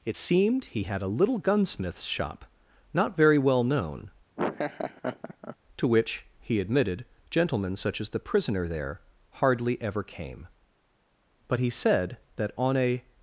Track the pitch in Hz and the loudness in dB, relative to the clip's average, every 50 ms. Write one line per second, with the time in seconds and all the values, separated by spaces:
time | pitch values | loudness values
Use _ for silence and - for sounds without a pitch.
0 | _ 117 107 - - - 175 180 196 220 247 262 - - - 110 101 87 104 95 | _ -4 -4 -2 0 2 4 4 4 4 2 0 -4 -4 -4 -4 -4 -2 -2 -2
1 | 98 95 104 131 185 220 269 208 - 190 208 208 196 - - - 92 87 82 - | -2 -2 2 2 2 2 2 0 0 2 2 4 2 2 0 -4 -4 -6 -6 -8
2 | - - - - 80 73 - - - _ _ _ _ _ _ _ _ _ - 160 | -8 -8 -4 -4 -4 -6 -6 -14 -18 _ _ _ _ _ _ _ _ _ -2 0
3 | 208 240 185 156 156 156 151 147 131 135 131 127 120 123 147 135 90 78 71 58 | 0 0 4 6 6 6 6 6 4 4 4 4 2 2 0 0 -2 -4 -6 -10
4 | - - _ _ _ _ _ - - - - - 151 147 - - - - - - | -12 -16 _ _ _ _ _ -4 -4 -4 -2 -4 -6 -8 -6 -8 -10 -10 -10 -6
5 | - 127 - - - - - _ - - - _ _ _ - - - 127 113 113 | -8 -8 -8 -8 -16 -18 -16 _ -16 -16 -16 _ _ _ -6 -2 0 4 4 2
6 | 113 - - - - - _ - - - 120 104 95 90 120 143 123 98 90 101 | 2 0 -8 -12 -14 -20 _ -20 -4 -2 -2 -2 0 2 2 2 2 0 -2 -6
7 | 117 _ - _ _ - - 165 170 170 139 107 95 92 95 95 - 107 - - | -8 _ -20 _ _ -2 0 0 0 2 0 -2 -2 -2 -4 -2 -4 -4 -4 -4
8 | 107 - - 110 - - - 208 - - 104 92 87 82 82 78 71 67 73 - | -8 -4 -6 -6 -4 0 0 0 2 2 -2 -2 -2 -2 -4 -4 -4 -6 -8 -10
9 | _ - _ _ _ _ _ - 143 135 127 117 120 120 127 - 117 104 95 104 | _ -20 _ _ _ _ _ 0 2 2 2 2 0 -2 -2 -2 -4 -4 -4 -4
10 | 95 - - - 82 73 80 - 78 - _ _ _ _ _ _ _ _ _ _ | -6 -6 -10 -12 -10 -10 -12 -14 -16 -18 _ _ _ _ _ _ _ _ _ _
11 | _ _ _ _ _ _ _ _ _ - 131 120 127 120 - - - 226 175 98 | _ _ _ _ _ _ _ _ _ -2 0 0 0 0 -2 0 2 2 4 2
12 | 92 90 120 - _ _ _ - 107 104 - - 127 131 135 131 127 123 123 123 | 2 -2 -6 -14 _ _ _ -4 -4 -4 -2 -2 0 2 2 2 2 2 0 -2
13 | - _ _ _ | -6 _ _ _